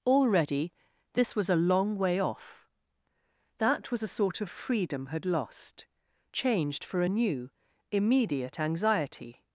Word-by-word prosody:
Already 180 - +4 0.4
this 245 -1 +2
was 205 -3 0
a 180 - +5
long 185 +5 +3
way 185 -1 +1
off. 195 - -5 0.9
That - - +1
was 240 -2 -2
a 215 - -2
sort 200 -3 -1
of 205 -4 -4
freedom 175 - -3
had 160 +6 -6
lost, 175 -3 -4 0.5
changed 165 - 0
for 180 -2 -1
a 180 - +2
new, 180 - 0 0.4
immediate 200 - +1
anxiety. 155 - -1
185 Hz, 130 wpm, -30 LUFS, 155-215 Hz, 0.9 s, a